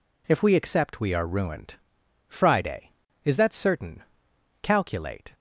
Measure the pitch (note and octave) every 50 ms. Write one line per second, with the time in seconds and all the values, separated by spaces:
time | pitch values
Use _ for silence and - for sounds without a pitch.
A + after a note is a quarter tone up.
0 | _ _ _ _ _ - D#3+ - - G#3 F#3+ E3 - - - F3 D3 - - -
1 | A2 G2 F2 E2+ E2+ E2+ F2 G2+ G2 E2+ D2+ - - - - _ _ _ _ _
2 | _ _ _ _ _ _ - - F#3+ E3+ C3+ G2 D2+ D#2 C2+ - - _ _ _
3 | _ _ _ _ _ D3+ C3+ E3 A3 G#3+ - - - G3+ F3+ - - E2+ D#2 -
4 | - _ _ _ _ _ _ _ _ _ _ _ - - G#3 G#3 F3+ - - F2+
5 | D#2 C#2 A1 G1+ _ - - _